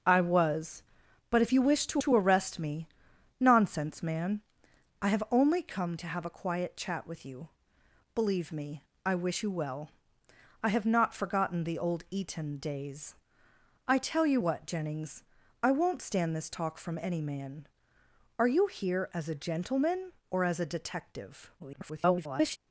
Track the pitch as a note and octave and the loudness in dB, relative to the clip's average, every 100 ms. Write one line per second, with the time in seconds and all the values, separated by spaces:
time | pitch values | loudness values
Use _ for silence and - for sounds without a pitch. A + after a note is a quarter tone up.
0 | - F3+ F3 F3+ D#3+ D#3 D#3+ - _ _ | 6 4 6 4 4 0 -6 -16 _ _
1 | _ _ _ A#3 A#3 C4 C4 D4 - D4 | _ _ _ 2 4 4 4 2 2 -2
2 | C#4+ A#3+ F#3+ F#3+ - - D#3 D3+ E3 _ | 4 4 6 4 2 -6 -6 -6 -10 _
3 | _ _ _ _ B3+ A#3 G3+ - D3+ - | _ _ _ _ 6 8 6 0 -6 -4
4 | E3 D#3+ F3 G#3 _ _ _ _ _ _ | -4 -2 -2 -4 _ _ _ _ _ _
5 | G3+ G#3 A3 A#3+ C#4+ F4+ - G#3 F3 E3 | 0 0 2 4 4 2 -2 -6 -4 -4
6 | E3+ E3+ E3 - F#3 F3 F3+ - - E3 | -6 -6 -8 -8 -4 -2 -4 -6 -6 -6
7 | - E3 C#3 B2+ D#3 _ _ _ _ _ | -8 -12 -12 -14 -16 _ _ _ _ _
8 | _ - G#3+ F#3+ D#3+ D#3 D3 D3 _ _ | _ -2 0 0 -2 -6 -8 -10 _ _
9 | F#3+ F#3 F3+ F3+ G#3+ F3+ C#3 C3+ D3+ _ | -2 0 0 -2 -4 -2 -4 -6 -10 _
10 | _ _ _ - - _ A3 A3 G#3 A#3 | _ _ _ -20 -20 _ 0 2 4 4
11 | A3+ - F#3 G3 G3 F3 E3 D#3+ E3+ E3+ | 2 0 -2 0 0 -2 -4 -2 -2 -4
12 | - G3 F3+ - D3+ C#3+ D3+ C#3 C#3+ C#3 | -6 -8 -6 -6 -6 -6 -6 -6 -8 -12
13 | - - _ _ _ _ _ _ - C4 | -16 -20 _ _ _ _ _ _ 0 0
14 | - D#4 D#4+ C4+ E3+ D3 - E3 D#3 D#3 | 2 0 2 4 2 -2 -4 -4 -4 -4
15 | D#3 - _ _ _ _ B3 C#4 F4+ D#4 | -8 -12 _ _ _ _ 2 4 2 0
16 | - F#3+ E3 D#3+ - - D#3+ - - E3 | -2 0 0 -2 -6 -6 -6 -6 -8 -6
17 | F#3 E3+ D3+ C#3+ C3+ D3 C#3+ _ _ _ | -4 -2 -4 -6 -8 -12 -16 _ _ _
18 | _ _ _ - A#3+ D4 G4 - F#3 F3+ | _ _ _ 0 2 4 2 0 -2 -2
19 | - F3 D3+ D3 - E3 F3+ C4+ D#4 F#4 | -2 -6 -6 -6 -2 -2 0 0 0 0
20 | F#4+ _ _ F#3 F3+ E3 D3 E3 - E3 | -6 _ _ 0 0 0 -4 -4 -6 -10
21 | - - G2 - - _ C#3 C#3 - D#3 | -10 -12 -12 -16 -20 _ -16 -14 -12 0
22 | F3+ F3+ D3+ C3+ D#4 - _ | 2 2 -2 0 -2 -2 _